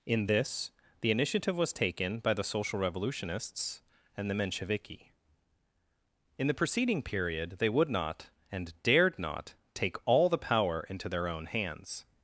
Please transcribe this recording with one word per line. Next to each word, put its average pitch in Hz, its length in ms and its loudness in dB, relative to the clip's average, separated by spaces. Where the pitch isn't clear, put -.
In 110 220 2
this, - 460 2
the 110 100 2
initiative 170 460 0
was 170 160 0
taken 95 460 -2
by 110 140 2
the 98 100 0
Social 104 360 -2
Revolutionists 95 1000 -4
and 101 140 -4
the 98 40 0
Mensheviki. 101 800 -4
In 135 100 0
the 147 60 2
preceding 208 480 0
period 87 580 -2
they 110 100 4
would 147 200 4
not, 85 400 -2
and 87 220 -6
dared 160 360 4
not, 78 340 -6
take - 320 -2
all 151 240 6
the 165 80 2
power 92 520 2
into 95 200 -6
their 87 180 -2
own 80 180 -4
hands. - 600 -8